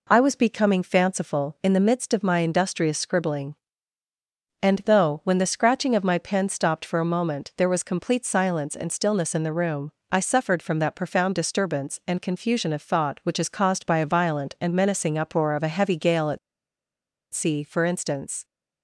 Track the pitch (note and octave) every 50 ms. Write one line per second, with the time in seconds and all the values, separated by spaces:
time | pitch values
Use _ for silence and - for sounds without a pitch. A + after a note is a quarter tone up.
0 | _ - G3 A#3 C4 C#4+ - _ A#3+ A3 - - A3 G3+ G3 F#3 F3+ - - F3+
1 | F3+ F#3 - - E3+ - - D3 C#3+ D3 - _ - F#3+ F#3+ F#3 G3 G#3+ B3+ B3+
2 | - - - G3 G#3 F#3+ F3 E3+ E3 E3 D#3 F3+ F#3 F#3 - - E3+ D#3 D3+ -
3 | - _ - F3 D#3+ E3 D3 C#3+ C#3 C#3 D3 _ _ _ _ _ _ _ _ _
4 | _ _ _ _ _ _ _ _ _ _ _ _ - G3 G3 G3 - A3 G#3+ G#3
5 | F3 D3+ D3 D#3+ _ F#3+ F#3 F#3 F#3 F3+ - _ - A3+ C4 C4 - C4+ A#3+ G3+
6 | F#3 F#3 F3 E3+ - - G#3 F#3+ F#3+ G3 - - - E3+ D#3+ - - - - E3
7 | E3 E3+ E3+ F3 F3 E3 D3 C#3 - - _ - F3+ F3+ F3+ F3 - - F#3+ E3+
8 | - - B3 B3 - - - F#3+ F#3+ F#3 F3 D#3+ C#3+ D3+ - - - E3+ - -
9 | - G#3 G#3+ G3 E3 - - D#3+ D#3 D#3+ D#3 E3+ F3 E3+ D3+ C#3+ C#3+ D3+ _ _
10 | _ _ - F#3+ F#3 - - C4 - - F#3 D#3+ - - E3 D#3 D#3 D3+ - -
11 | F3+ - - F#3+ F3+ F#3+ F#3 F3 E3 - - G3 G3 E3+ D#3+ C#3 C3+ C#3+ - -
12 | _ - F3 F3+ - - F#3 - - A#3 B3 - - E3 D#3 C#3+ - - F#3+ E3
13 | D#3 C#3+ C3 - _ F3 E3 - E3 - - - G3+ F#3 F#3+ - - - E3+ D#3+
14 | D#3+ D3+ E3+ E3+ F3 E3+ D3+ D3 C#3 C#3 - _ - F3 E3+ F#3 G3 G3+ F#3+ -
15 | - E3 D3+ D#3 D#3+ _ - E3+ D#3 D3+ D3+ D3 D#3+ D#3 D#3+ F#3 G3+ F#3+ F3+ D#3
16 | - E3+ E3+ E3 D#3 D3+ - - _ _ _ _ _ _ _ _ _ _ _ _
17 | _ _ _ _ _ _ - - - E3+ D3+ D3 D3+ _ - F3 E3+ F3 F3+ -
18 | - - D3 C#3 - - - - - _ _ _ _ _ _ _